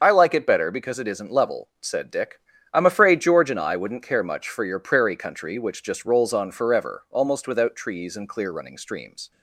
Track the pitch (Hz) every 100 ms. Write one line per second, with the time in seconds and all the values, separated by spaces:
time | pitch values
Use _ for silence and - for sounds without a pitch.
0 | 180 196 170 156 127 92 82 117 127 123
1 | 107 98 101 131 117 62 - _ - 85
2 | 71 85 107 - _ _ _ 156 180 180
3 | 202 170 175 170 143 107 78 90 101 120
4 | - 123 87 73 - - 98 95 - 135
5 | 113 87 85 73 78 113 110 - - 92
6 | 113 120 113 110 95 - 117 117 - 50
7 | _ 123 139 139 - 117 117 - - 90
8 | 87 101 101 - 98 80 65 65 - 92
9 | 52 - - _